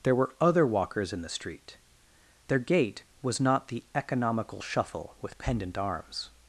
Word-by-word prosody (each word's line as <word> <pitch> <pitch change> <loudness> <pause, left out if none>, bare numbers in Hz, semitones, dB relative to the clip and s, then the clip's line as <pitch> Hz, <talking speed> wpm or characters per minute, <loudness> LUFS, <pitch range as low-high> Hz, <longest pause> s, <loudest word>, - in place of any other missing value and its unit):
There 130 -1 +5
were 130 +1 +2
other 170 0 +7
walkers 105 -4 0
in 85 - -5
the 80 - -10
street. - - -8 0.7
Their 135 - +4
gait 125 - +2 0.2
was 125 0 0
not 135 0 +4
the 120 -2 -7
economical 120 -6 -1
shuffle - - -3
with - - -10
pendant 100 -8 -3
arms. 100 -1 -4
125 Hz, 155 wpm, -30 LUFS, 105-135 Hz, 0.7 s, other